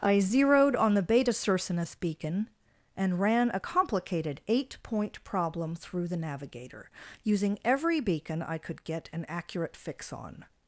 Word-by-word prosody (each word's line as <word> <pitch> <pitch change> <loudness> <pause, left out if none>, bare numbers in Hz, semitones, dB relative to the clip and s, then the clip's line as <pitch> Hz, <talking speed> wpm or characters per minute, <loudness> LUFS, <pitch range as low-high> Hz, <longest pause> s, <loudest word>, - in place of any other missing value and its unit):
I 200 0 +6
zeroed 275 +6 +6
on 220 -3 +4
the 200 - +4
Beta 240 +6 +4
Circinus 185 -5 -1
beacon 170 +5 -3 0.5
and 190 -2 0
ran 235 +4 +4
a 190 - 0
complicated 185 - -1
eight 250 +5 0
point 210 -3 -4
problem 170 -3 -3
through 175 0 -5
the 180 0 -4
navigator, 140 -6 -9 0.3
using 205 -1 +1
every 310 +7 +3
beacon 165 - -2
I 165 0 -5
could 165 +1 -11
get 165 0 -6
an 165 0 -6
accurate 170 0 -6
fix - - -10
on. - - -13
190 Hz, 150 wpm, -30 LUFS, 165-225 Hz, 0.5 s, I